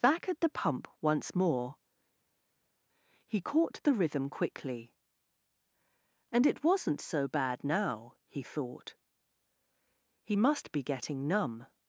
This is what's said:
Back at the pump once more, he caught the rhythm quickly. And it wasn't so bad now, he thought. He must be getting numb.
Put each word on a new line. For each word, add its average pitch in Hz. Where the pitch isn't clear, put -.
Back 302
at 359
the 330
pump -
once 151
more, 139
he 208
caught -
the 285
rhythm 151
quickly. 123
And 247
it -
wasn't 294
so 143
bad 131
now, 139
he 143
thought. -
He 208
must 233
be 143
getting 135
numb. 131